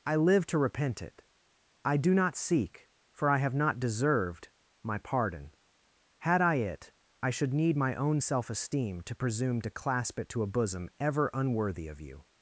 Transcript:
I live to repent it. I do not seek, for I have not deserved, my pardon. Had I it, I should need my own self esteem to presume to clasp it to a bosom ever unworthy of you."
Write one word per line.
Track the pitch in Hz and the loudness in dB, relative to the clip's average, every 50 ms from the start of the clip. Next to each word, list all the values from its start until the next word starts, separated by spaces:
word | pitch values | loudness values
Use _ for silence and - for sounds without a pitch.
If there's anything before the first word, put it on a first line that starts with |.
| _ | _
I | 147 156 | 2 4
live | 156 156 180 196 202 170 | 6 6 6 6 6 4
to | - - | 2 2
repent | 156 139 123 - - 151 135 117 - | 2 2 2 2 0 -2 -2 -2 -4
it. | 92 65 _ - _ _ _ _ _ _ _ _ _ _ _ _ _ | -8 -12 _ -20 _ _ _ _ _ _ _ _ _ _ _ _ _
I | 139 147 | 0 0
do | 147 131 180 185 | 2 4 4 4
not | 190 185 175 - | 4 4 2 -2
seek, | - - - 180 147 98 - - - - _ _ _ _ _ | -4 -2 2 2 2 2 0 -6 -18 -20 _ _ _ _ _
for | _ - 151 143 | _ -2 2 2
I | 143 | 2
have | 135 139 135 123 | 2 2 0 0
not | 139 151 156 - 127 | 2 2 0 0 0
deserved, | 127 120 107 107 131 151 147 117 92 87 87 - - - _ _ _ _ _ _ | -2 -2 -2 0 2 2 2 2 0 -2 -6 -10 -16 -20 _ _ _ _ _ _
my | - 110 107 | -6 -6 -6
pardon. | 101 - - - 131 113 98 82 73 71 80 _ _ _ _ _ _ _ _ _ _ _ _ _ _ | -6 -4 -2 0 0 0 0 -2 -6 -12 -16 _ _ _ _ _ _ _ _ _ _ _ _ _ _
Had | - 160 175 180 | -2 0 2 2
I | 180 175 160 | 2 2 2
it, | 135 110 95 80 - - - _ _ _ _ _ _ | 2 0 -2 -4 -8 -14 -20 _ _ _ _ _ _
I | - 131 | -4 -4
should | 120 - 147 131 131 | -2 0 -2 0 2
need | 151 160 165 156 | 2 2 2 2
my | 143 135 131 120 | 2 0 0 -2
own | - 139 151 156 147 | 0 0 0 0 0
self | - - 143 127 117 - | 0 0 -2 -2 -2 -4
esteem | 113 - - - - 143 127 104 92 87 | -6 -8 -6 -4 -2 -2 -2 -2 -4 -8
to | 85 - 117 | -8 -10 -6
presume | _ 131 123 110 107 127 131 123 117 | _ -4 -4 -2 -2 -2 0 0 -2
to | 107 113 | -4 -6
clasp | - - - 143 127 123 120 - - - | -10 -6 -4 -2 -2 -2 -2 -4 -6 -8
it | 110 _ | -8 _
to | - 123 107 | -4 -4 -4
a | |
bosom | 98 98 120 117 98 92 90 90 85 _ _ | 0 0 0 0 0 -2 -6 -8 -10 _ _
ever | 139 151 139 147 147 - - | -4 -2 0 0 -2 0 0
unworthy | 131 135 135 120 110 107 101 90 87 80 78 | -2 0 0 0 0 0 -2 -2 -6 -8 -10
of | 76 73 | -10 -10
you." | 76 69 65 69 71 _ _ _ | -12 -14 -14 -16 -20 _ _ _